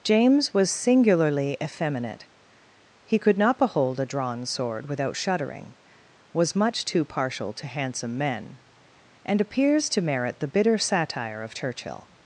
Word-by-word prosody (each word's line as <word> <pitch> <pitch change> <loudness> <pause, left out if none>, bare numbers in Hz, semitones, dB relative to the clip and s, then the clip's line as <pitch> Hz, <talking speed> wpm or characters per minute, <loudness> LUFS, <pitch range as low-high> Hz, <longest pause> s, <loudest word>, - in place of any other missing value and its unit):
James 255 +7 +5
was 195 -2 +3
singularly 165 - +4
effeminate; 140 -7 -5 0.8
he 220 - +1
could 210 -1 +4
not 240 +5 +3
behold 140 - +1
a 135 - 0
drawn 125 -2 -5
sword 125 0 -4
without 140 -1 -3
shuddering; 185 -2 -4 0.6
was 170 +1 +1
much 220 +3 +1
too 175 -6 +1
partial 130 -6 -4
to 145 +5 -10
handsome 125 -4 -5
men; 135 -6 -4 0.7
and 200 +2 0
appears 280 +8 +2
to 210 - +1
merit 130 -7 -2
the 150 - -3
bitter 215 +9 +3
satire 140 - -1
of 110 0 -11
Churchill. 130 -4 -8
150 Hz, 140 wpm, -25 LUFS, 130-210 Hz, 0.8 s, James